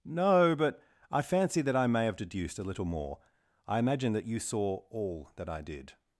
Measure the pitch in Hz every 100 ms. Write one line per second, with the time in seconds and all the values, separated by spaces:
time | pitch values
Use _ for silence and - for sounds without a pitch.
0 | - 165 190 185 175 151 151 - _ _
1 | _ 139 - 180 190 175 139 131 127 117
2 | 113 92 92 95 85 - 95 95 90 82
3 | 71 71 _ _ _ _ - 110 120 139
4 | 127 107 110 113 - 110 101 95 _ 113
5 | 101 82 71 - 87 80 76 71 67 -
6 | _